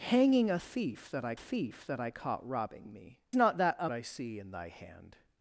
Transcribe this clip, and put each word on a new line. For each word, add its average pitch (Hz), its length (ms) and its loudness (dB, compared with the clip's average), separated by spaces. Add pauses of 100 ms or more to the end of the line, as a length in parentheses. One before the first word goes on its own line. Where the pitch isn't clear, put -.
"Hanging 254 480 6
a 180 80 2
thief - 540 -4
that 131 120 -4
I 117 120 -4
thief - 540 -6
that 135 120 -4
I 117 120 -2
caught - 360 -4
robbing 117 460 -6
me," 107 300 -18 (140)
not 220 220 4
that 175 220 4
a 170 100 -2
I 120 100 -2
see 117 380 -8
in 98 140 -12
thy 85 160 -8
hand?" 87 500 -18 (220)